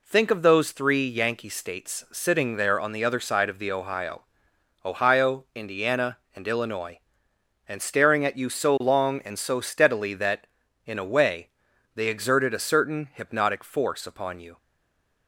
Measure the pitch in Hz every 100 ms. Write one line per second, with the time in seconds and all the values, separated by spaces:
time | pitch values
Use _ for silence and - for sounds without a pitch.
0 | _ 208 220 196 165 160 151 - 139 139
1 | 131 117 117 117 107 - - 90 - -
2 | - - - 165 127 107 101 101 107 107
3 | 117 123 - 104 101 95 101 95 92 92
4 | 87 85 _ _ _ _ _ _ 92 90
5 | 127 131 131 135 _ 113 104 98 110 127
6 | 123 123 _ - 95 117 113 101 87 87
7 | _ _ _ _ _ _ - 101 - 143
8 | 147 147 143 131 127 - 151 139 123 139
9 | 135 135 101 101 - 127 - - 151 113
10 | 104 98 101 104 _ _ _ _ - 107
11 | 95 135 127 85 - _ _ _ _ -
12 | 113 107 107 135 131 110 - 156 147 151
13 | 147 - 110 110 104 101 - 151 113 85
14 | 90 - 92 87 85 82 _ _ _ _
15 | _ _